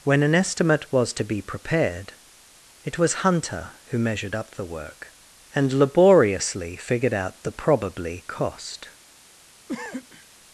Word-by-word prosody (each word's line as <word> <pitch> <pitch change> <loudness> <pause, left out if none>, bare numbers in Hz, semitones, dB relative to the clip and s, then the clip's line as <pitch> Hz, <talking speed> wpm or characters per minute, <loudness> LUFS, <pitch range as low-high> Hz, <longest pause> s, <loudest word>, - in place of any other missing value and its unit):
When 140 0 +4
an 145 +2 +3
estimate 175 -4 +2
was 120 -3 +1
to - - -3
be 105 -2 -5
prepared 100 - -3 0.7
it - - -7
was 165 -2 +1
Hunter 180 -5 -1
who 120 - -4
measured 110 -3 -3
up 110 +1 -7
the 105 - -8
work 80 -4 -13 0.4
and 140 -2 +1
laboriously 130 - +5
figured 120 +5 -1
out 95 -3 -5
the - - -5
probably 85 -1 -2
cost. - - -7
120 Hz, 125 wpm, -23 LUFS, 100-150 Hz, 0.7 s, laboriously